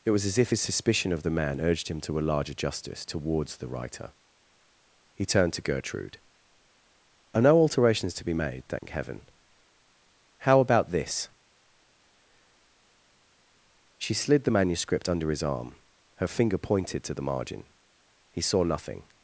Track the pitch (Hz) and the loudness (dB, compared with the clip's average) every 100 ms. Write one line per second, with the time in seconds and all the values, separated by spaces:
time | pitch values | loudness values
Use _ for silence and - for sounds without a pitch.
0 | - 104 98 98 120 113 - - - 107 | 2 2 2 2 2 2 0 0 0 0
1 | 98 82 82 80 73 69 82 82 - 78 | 0 -2 0 0 -2 0 0 0 -2 -8
2 | 73 78 78 76 71 71 73 - - - | -4 -2 0 0 -2 -4 -6 -6 -12 -12
3 | - 82 73 80 73 - 64 64 62 - | -10 -8 -2 -2 -2 -8 -10 -8 -10 -12
4 | - _ _ _ _ _ _ _ _ _ | -16 _ _ _ _ _ _ _ _ _
5 | _ - 98 104 87 - - 67 - 50 | _ -8 0 2 2 0 -4 -4 -6 -10
6 | 50 - _ _ _ _ _ _ _ _ | -10 -16 _ _ _ _ _ _ _ _
7 | _ _ _ 110 131 165 156 - 120 107 | _ _ _ 4 6 8 6 4 4 4
8 | 92 - 87 80 78 64 - 67 - 78 | -2 -4 -2 -2 -2 -6 -8 -10 -6 -8
9 | 62 52 - _ _ _ _ _ _ _ | -8 -12 -16 _ _ _ _ _ _ _
10 | _ _ _ _ - 135 123 117 - 85 | _ _ _ _ 4 6 6 4 4 -2
11 | - - - _ _ _ _ _ _ _ | -2 -8 -10 _ _ _ _ _ _ _
12 | _ _ _ _ _ _ _ _ _ _ | _ _ _ _ _ _ _ _ _ _
13 | _ _ _ _ _ _ _ _ _ _ | _ _ _ _ _ _ _ _ _ _
14 | - 107 - 143 123 107 92 85 - 85 | -6 -4 4 4 4 2 2 0 -2 -2
15 | - 87 80 76 78 65 62 62 _ _ | 0 -2 0 -2 -2 -4 -8 -16 _ _
16 | _ - 92 - 113 95 - 101 90 87 | _ -6 -4 2 2 0 0 -2 0 -8
17 | - 73 69 65 58 50 - _ _ _ | -6 -6 -4 -4 -6 -12 -16 _ _ _
18 | _ _ _ - - 98 87 78 - 50 | _ _ _ -6 0 2 2 -2 -6 -14
19 | - _ | -18 _